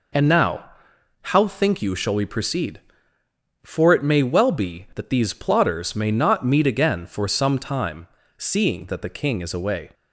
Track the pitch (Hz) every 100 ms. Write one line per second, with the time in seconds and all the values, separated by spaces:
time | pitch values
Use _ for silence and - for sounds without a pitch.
0 | _ 143 147 165 101 82 - - _ _
1 | _ _ - 185 208 - 196 202 98 90
2 | - 104 104 113 - 175 127 78 _ _
3 | _ _ _ _ _ _ - - 165 175
4 | 143 147 127 165 254 151 92 85 - -
5 | - 127 107 - - 208 185 82 87 104
6 | 107 110 165 220 127 147 143 113 156 95
7 | 85 - 101 - 139 135 - 135 90 78
8 | 85 _ _ _ - 202 202 87 92 92
9 | 92 - 147 107 85 90 95 92 76 _
10 | _